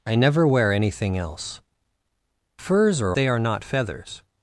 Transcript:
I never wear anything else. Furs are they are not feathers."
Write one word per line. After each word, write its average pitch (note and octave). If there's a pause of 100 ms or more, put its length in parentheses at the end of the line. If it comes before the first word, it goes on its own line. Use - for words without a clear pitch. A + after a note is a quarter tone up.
I A2+
never D3
wear B2
anything G2+
else. E2+ (960)
Furs G3
are F#2+
they C3+
are A#2+
not A2+
feathers." G2+ (180)